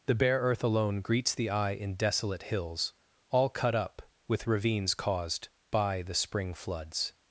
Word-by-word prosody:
The 130 - +4
bare 130 +3 +4
earth 125 -1 +1
alone 110 -4 +2
greets 115 +5 +2
the 115 -3 -1
eye 100 -1 +1
in 100 -1 -5
desolate 100 -1 0
hills, 85 -6 -2 0.4
all 130 +1 +4
cut 120 -3 0
up 105 -4 -2 0.3
with 110 -1 -1
ravines 105 -3 +2
caused 85 -5 -2 0.2
by 100 -3 +1
the 90 0 -8
spring 95 -3 0
floods. 80 -1 -3
105 Hz, 165 wpm, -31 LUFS, 95-115 Hz, 0.4 s, The